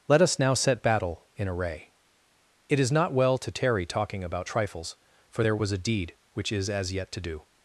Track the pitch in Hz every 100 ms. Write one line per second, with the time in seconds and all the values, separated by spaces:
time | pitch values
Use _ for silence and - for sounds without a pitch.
0 | - 151 180 - 131 131 - 120 120 110
1 | 87 82 _ - 98 90 87 80 - _
2 | _ _ _ _ _ _ _ 139 127 151
3 | 175 131 131 131 - - 131 110 85 107
4 | 104 98 90 90 92 120 104 85 82 -
5 | _ _ _ - 113 107 104 98 113 110
6 | 85 _ _ - - 104 98 101 92 95
7 | 92 - 87 78 _ _